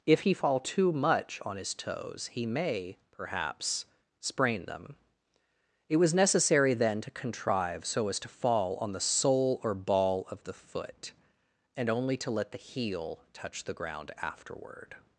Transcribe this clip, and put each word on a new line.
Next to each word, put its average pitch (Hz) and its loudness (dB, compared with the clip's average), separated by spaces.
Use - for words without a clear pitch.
If 156 8
he 196 4
fall 151 2
too 185 2
much 143 2
on 98 -6
his 92 -6
toes, 87 -8
he 117 -4
may, 113 -4
perhaps, - -4
sprain 117 0
them. 80 -10
It 156 4
was 165 6
necessary, 165 6
then, 110 2
to - -12
contrive 92 -2
so 110 -2
as 98 -4
to - -10
fall 101 0
on 107 -4
the 92 -6
sole 131 2
or 110 0
ball 95 2
of - -10
the 92 -10
foot, - -10
and 120 0
only 131 0
to - -6
let 107 -2
the 101 -12
heel 90 -6
touch - -10
the 95 -6
ground 76 -8
afterward. - -10